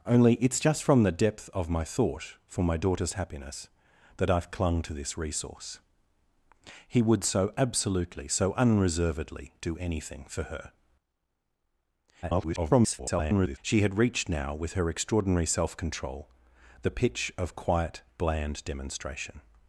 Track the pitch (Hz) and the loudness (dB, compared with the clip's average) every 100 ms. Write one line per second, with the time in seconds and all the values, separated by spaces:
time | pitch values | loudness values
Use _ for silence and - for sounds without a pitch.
0 | - 123 120 120 127 - 151 151 - 135 | 4 6 8 6 2 2 0 2 4 6
1 | 101 87 107 - - 98 82 82 80 - | 6 4 0 0 -8 -6 -2 -2 -2 0
2 | 101 65 - - _ - 87 82 95 90 | 0 -2 -12 -18 _ -2 0 2 0 0
3 | 87 - 87 71 67 - - _ _ _ | -2 -4 -8 -8 -12 -14 -18 _ _ _
4 | _ - 95 87 - - 90 85 80 76 | _ -2 2 2 0 0 2 2 -2 -8
5 | 71 - 78 - 71 - - - _ _ | -8 -6 -6 -6 -8 -14 -16 -16 _ _
6 | _ _ _ _ _ _ - - _ 123 | _ _ _ _ _ _ -20 -20 _ 2
7 | 110 110 - 101 98 - 131 - - 92 | 4 2 2 2 0 0 -2 -2 0 0
8 | 85 - 69 - 95 107 123 107 92 82 | -2 -8 -6 0 0 4 4 6 4 2
9 | 85 76 76 71 71 _ 87 80 87 80 | 0 -2 -8 -10 -14 _ -8 -6 -4 -6
10 | - 67 69 - 78 78 - _ _ _ | -8 -16 -10 -8 -8 -10 -12 _ _ _
11 | _ _ _ _ _ _ _ _ _ _ | _ _ _ _ _ _ _ _ _ _
12 | _ _ 85 85 80 85 82 131 110 - | _ _ -2 -2 0 -2 2 4 4 0
13 | - 92 78 101 92 - - 110 101 98 | -2 0 2 2 2 -2 0 2 2 2
14 | 120 - - 78 69 76 82 - 82 80 | 2 0 -2 -4 -4 -6 -6 -2 -2 -2
15 | - 110 98 90 80 - 82 - 82 - | 0 0 2 2 2 0 -2 -4 -6 -6
16 | 71 67 - _ _ _ - - 95 - | -8 -10 -14 _ _ _ -20 -6 -4 0
17 | 120 - - - 90 - - 85 82 - | -2 0 -8 -6 -8 -4 0 0 0 -8
18 | _ - 85 78 73 71 - 69 67 - | _ -4 -2 0 -4 -6 -8 -8 -8 -10
19 | 69 69 - 71 _ _ | -10 -10 -12 -14 _ _